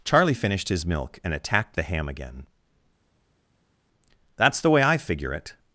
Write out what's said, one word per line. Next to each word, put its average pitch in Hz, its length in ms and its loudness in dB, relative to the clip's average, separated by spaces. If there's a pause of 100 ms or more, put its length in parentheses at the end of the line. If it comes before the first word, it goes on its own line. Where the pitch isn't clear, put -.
Charlie 160 300 4
finished 98 360 -2
his 85 160 -2
milk 78 380 -2
and 85 100 -2
attacked - 440 -2
the 82 80 -2
ham 78 240 -4
again. 67 380 -12 (1900)
"That's 127 240 2
the 165 80 4
way 147 120 6
I 147 140 2
figure 71 380 -4
it." - 200 -12 (200)